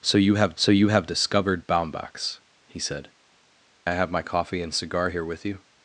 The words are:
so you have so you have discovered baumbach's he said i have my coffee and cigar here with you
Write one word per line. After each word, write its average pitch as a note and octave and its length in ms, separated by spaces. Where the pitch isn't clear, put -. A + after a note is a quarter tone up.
so - 160
you G2+ 180
have G2+ 200
so - 160
you G2+ 180
have G#2 180
discovered F#2 640
baumbach's - 720
he - 120
said C#2+ 300
i F2 100
have F2+ 160
my F2 120
coffee F2 400
and E2 120
cigar F2+ 360
here E2+ 160
with E2 200
you G2 160